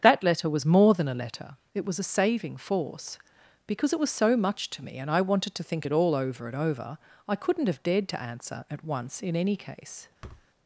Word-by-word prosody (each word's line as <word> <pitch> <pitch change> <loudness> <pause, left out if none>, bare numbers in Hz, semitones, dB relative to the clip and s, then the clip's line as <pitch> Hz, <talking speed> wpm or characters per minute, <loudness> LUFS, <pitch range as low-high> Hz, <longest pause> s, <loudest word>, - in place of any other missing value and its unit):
"That 225 -2 +9
letter 170 -2 +3
was 150 -1 -1
more 200 +6 +9
than 170 -5 -1
a 130 - -2
letter. 125 +3 -9 0.2
It 195 -3 -3
was 195 +1 -3
a 195 - -2
saving 215 +3 +1
force. 190 +8 -4 0.5
Because 275 +9 0
it 335 - 0
was 290 -4 +1
so 225 +3 +4
much 200 -1 -1
to 140 - -9
me, 130 - -12
and 135 +3 -7
I 170 +3 +4
wanted 195 +1 +1
to 175 - -5
think 160 -3 -4
it 145 - -3
all 165 0 +4
over 130 -3 -3
and 125 +3 -8
over, 150 -1 -3 0.3
I 205 - 0
couldn't 345 - 0
have 175 - -2
dared 190 +3 +1
to - - -5
answer 120 0 -9
at 150 +1 -10
once 135 -4 -6
in 175 -3 -3
any 195 +4 +1
case. - - -14
175 Hz, 225 wpm, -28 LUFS, 145-200 Hz, 0.5 s, That